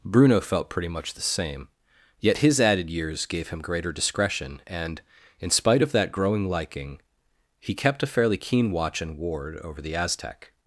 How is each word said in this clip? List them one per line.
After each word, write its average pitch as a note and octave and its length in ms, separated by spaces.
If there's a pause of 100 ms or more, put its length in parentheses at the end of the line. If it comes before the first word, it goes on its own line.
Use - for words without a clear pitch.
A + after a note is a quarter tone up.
Bruno A2+ 380
felt - 280
pretty F2 180
much E2 260
the - 80
same, C#2+ 460 (520)
yet G2 200
his D3 200
added G2 300
years D#2+ 360
gave E2+ 240
him E2 120
greater E2+ 320
discretion, - 720
and, E2 360 (380)
in F2+ 100
spite A2+ 320
of C#3 100
that G2+ 200
growing G2 360
liking, C#2+ 540 (580)
he - 140
kept C#3 300
a - 40
fairly A2+ 300
keen A#2+ 320
watch E2 320
and D#2 160
ward D#2 460
over D2 180
the D#2 140
Aztec. - 560 (140)